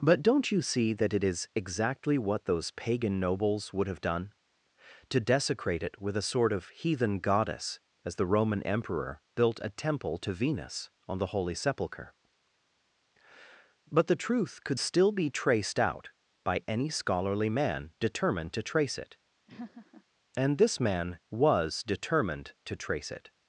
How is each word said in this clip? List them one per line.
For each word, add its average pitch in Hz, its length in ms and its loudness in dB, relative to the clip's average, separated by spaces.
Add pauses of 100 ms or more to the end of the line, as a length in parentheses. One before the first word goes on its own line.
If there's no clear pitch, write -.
But 147 220 6
don't 247 280 4
you 185 120 2
see 113 300 2
that 104 200 2
it 98 100 2
is 92 300 0
exactly 110 640 0
what 104 300 0
those 85 260 0
pagan 113 480 -2
nobles 101 540 0
would 95 160 0
have 87 120 -6
done, 90 320 -2 (760)
to 131 100 0
desecrate 110 640 0
it - 180 -8
with 101 160 -4
a 101 60 0
sort 117 300 2
of 95 160 -2
heathen 120 500 -2
goddess, 101 640 0 (240)
as 90 100 -6
the 95 120 0
Roman 104 360 2
Emperor 85 580 -2 (140)
built 117 260 2
a - 100 -6
temple 110 480 -4
to 101 140 -4
Venus 92 580 -4 (180)
on 95 100 -4
the 98 160 -2
Holy 87 200 0
Sepulchre. - 600 -4 (1800)
But 160 160 4
the 180 100 4
truth - 480 -2
could 127 160 -2
still 190 360 2
be 175 160 0
traced 120 500 0
out, 98 300 0 (340)
by 92 240 0
any 123 220 -2
scholarly 101 600 0
man 98 500 -2
determined 92 540 -2
to 110 80 -4
trace 151 360 -2
it. - 200 -14 (1200)
And 139 200 2
this 226 220 4
man 90 400 0 (120)
was 110 520 2
determined 98 680 -2 (140)
to - 100 -8
trace - 360 -6
it." - 200 -14 (160)